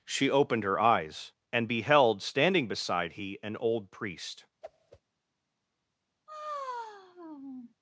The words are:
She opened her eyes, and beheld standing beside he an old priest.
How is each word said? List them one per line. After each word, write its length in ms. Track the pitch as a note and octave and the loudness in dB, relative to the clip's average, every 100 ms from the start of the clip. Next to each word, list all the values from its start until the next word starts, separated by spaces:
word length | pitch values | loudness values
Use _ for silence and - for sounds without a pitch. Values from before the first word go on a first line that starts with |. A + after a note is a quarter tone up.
She 260 | - - C#3 | -6 0 2
opened 320 | C#3 C#3 A#2 | 4 4 2
her 160 | G2+ F2 | 0 4
eyes, 520 | A2+ G#2 D#2 - - _ _ | 4 4 0 -12 -18 _ _
and 160 | A#2+ A2+ | -2 0
beheld 540 | A#2 G#2 D3 A#2+ G2+ | -2 6 8 8 4
standing 480 | - C3+ D#3+ F#3 A2+ | -2 2 2 2 0
beside 420 | G2 - F#2 G2 | -6 -2 -2 -2
he 240 | - G2 G2 | -6 -10 -8
an 140 | G#2+ G#2+ | -10 -2
old 320 | A#2 A#2 G2 | -2 -2 -6
priest. 560 | - A2 E2 - - _ _ - _ _ - _ _ _ _ _ _ _ _ _ _ _ _ _ D#5 D5+ D5 C5 A#4+ A4 G4+ F#4 F4+ E4 D4 C4+ B3+ A#3 _ | -10 -10 -8 -12 -14 _ _ -20 _ _ -20 _ _ _ _ _ _ _ _ _ _ _ _ _ -14 -10 -10 -8 -10 -12 -16 -20 -20 -18 -14 -14 -14 -16 _